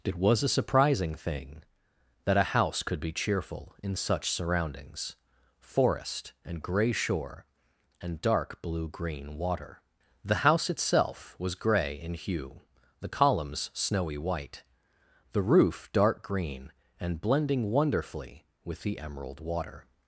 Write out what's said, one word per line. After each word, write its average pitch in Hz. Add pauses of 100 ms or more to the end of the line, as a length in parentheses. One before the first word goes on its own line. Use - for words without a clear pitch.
It 90
was 101
a 139
surprising 127
thing 73 (640)
that 98
a -
house 95
could 85
be 82
cheerful 85
in 98
such -
surroundings: 85 (420)
forest - (120)
and 85
gray 107
shore 78 (560)
and 85
dark 104
blue 82
green 73
water. 87 (420)
The 104
house 165
itself -
was 87
gray 76
in 85
hue, 73 (400)
the 98
columns 80
snowy 87
white, 76 (680)
the 104
roof 110
dark 107
green 73 (300)
and 87
blending 135
wonderfully 104 (180)
with 82
the -
emerald 69
water. 82 (220)